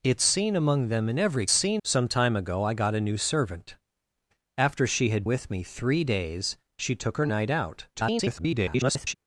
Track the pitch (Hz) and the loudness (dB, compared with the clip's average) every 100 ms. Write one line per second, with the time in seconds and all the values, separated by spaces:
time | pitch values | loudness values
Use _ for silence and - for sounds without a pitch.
0 | 127 123 - 185 214 190 151 143 117 113 | 2 2 2 2 2 2 2 2 2 0
1 | 110 131 202 135 95 - 190 214 - 135 | 0 0 0 0 2 2 2 -2 0 0
2 | 123 123 123 107 95 92 104 113 104 107 | 2 2 2 2 0 0 0 0 0 0
3 | 104 104 - 156 107 85 - - _ _ | 0 0 0 0 -2 -6 -12 -20 _ _
4 | _ _ _ _ _ - 139 - 131 - | _ _ _ _ _ 0 0 2 0 2
5 | 120 107 101 127 - 95 87 - 120 156 | 2 2 0 -2 -2 -6 -6 -4 -2 0
6 | 147 98 82 85 101 - _ - - 120 | 0 -2 -2 -4 -6 -8 _ -8 -4 -2
7 | 117 - 110 107 107 151 87 - - - | -2 0 0 0 0 0 -2 -8 -18 -4
8 | 156 226 160 - 160 123 92 127 131 - | 0 2 0 -2 -2 0 0 2 0 -2
9 | - - | -6 -8